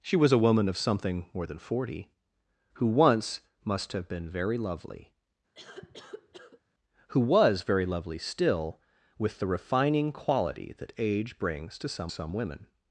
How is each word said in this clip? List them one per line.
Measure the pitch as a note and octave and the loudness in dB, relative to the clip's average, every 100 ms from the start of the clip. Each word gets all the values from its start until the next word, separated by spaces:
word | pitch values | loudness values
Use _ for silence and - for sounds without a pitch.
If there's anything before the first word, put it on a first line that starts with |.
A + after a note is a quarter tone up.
She | - | 2
was | F#3 D3 | 4 6
a | B2 | 8
woman | A2+ A2 G2+ | 8 6 4
of | F2+ | 0
something | - G2+ G2 F2+ E2+ | 0 0 0 -4 -6
more | F#2+ | -8
than | E2 D#2 | -6 -8
forty, | - A#2 B2+ E2 - _ _ _ _ _ _ | -6 -4 -4 -8 -12 _ _ _ _ _ _
who | - A#2 | -2 2
once | A#2 D#3 A2+ - - _ _ | 6 6 6 -2 -10 _ _
must | G#2+ G2 - | -4 -2 -2
have | G2+ F2 | -8 -6
been | F2 E2 | -6 -4
very | F2+ F#2+ A#2+ | -2 -2 -2
lovely, | G#2 F2 - - - _ _ _ _ - - - - - - - _ - - - _ _ _ _ _ | -4 -6 -10 -14 -16 _ _ _ _ -20 -20 -20 -20 -20 -18 -18 _ -20 -20 -20 _ _ _ _ _
who | C#3 | 0
was | A#2+ F#3+ D#3+ F#2+ | 4 4 4 2
very | - G2 F2+ | 0 0 0
lovely | F2 F2 D#2+ | -4 -6 -10
still | - - F3 F2+ D#2+ - _ _ _ - | -10 -2 0 0 -4 -10 _ _ _ -4
with | G#2+ - | -4 -2
the | F#2+ | -4
refining | F2 - B2+ C#3+ D3+ D3+ | -4 0 0 2 0 -2
quality | - - C3 F2 - - - | -4 -2 0 0 -4 -14 -14
that | - - | -14 -4
age | A2 G2+ A2+ - | -2 0 -4 -6
brings | F#2 D2+ E2+ - | -4 -4 -10 -10
to | C#3+ | -10
some | - E2 | -8 -8
some | - D#2+ | -8 -6
women. | G2+ G#2+ C#2 - _ _ | -6 -6 -8 -16 _ _